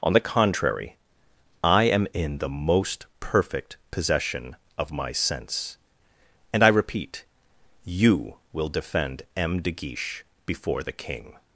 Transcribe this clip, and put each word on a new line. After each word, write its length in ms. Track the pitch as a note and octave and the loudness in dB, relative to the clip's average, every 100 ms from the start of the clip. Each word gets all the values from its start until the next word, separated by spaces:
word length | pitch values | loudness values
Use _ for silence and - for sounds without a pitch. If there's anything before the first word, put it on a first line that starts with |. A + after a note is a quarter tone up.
"On 100 | - | 4
the 60 | G#2 | 2
contrary, 760 | - A#2+ G#2+ F2+ C2+ G1+ G#1 _ _ _ _ _ _ _ | 4 2 2 2 0 -2 -8 _ _ _ _ _ _ _
I 200 | E2+ F#2+ | 4 6
am 240 | A#2 G2+ G2+ | 6 2 0
in 260 | - D#2 C#2+ | -2 -4 -4
the 100 | C#2 | -6
most 560 | C#2 D#2 F#2 F#2+ - - _ | -4 2 2 2 -8 -14 _
perfect 580 | - G#2 - C2 - - _ | 0 0 2 -6 -10 -20 _
possession 640 | - D#2+ D2+ - - B1 - _ - | -6 0 0 0 -8 -10 -16 _ -8
of 140 | - | -6
my 200 | C#2+ C2 | -6 -6
sense; 640 | - - - - - - - _ _ _ _ _ _ _ | -4 -4 -4 -8 -8 -8 -14 _ _ _ _ _ _ _
and 120 | G#2+ | 4
I 60 | A2 | 6
repeat, 560 | G#2+ - G#2+ C2 - _ _ _ _ _ _ | 6 0 -8 -8 -14 _ _ _ _ _ _
you 540 | - F2+ A2+ D#2+ G#1+ - _ | -8 4 6 6 0 -14 _
will 180 | D#2+ D#2 | -4 -2
defend 540 | D#2 - E2+ C#2 C2+ - - | -4 -2 -2 -2 -6 -10 -4
M. 240 | E2+ F2+ | -2 0
de 100 | F2 | -2
Guiche 520 | E2+ C#2+ A#1 - - - _ | -6 -8 -8 -10 -10 -16 _
before 380 | - E2 - C2 | -8 -6 -4 -4
the 80 | - | -6
king." 420 | - - B1+ - - _ | -10 -10 -10 -10 -20 _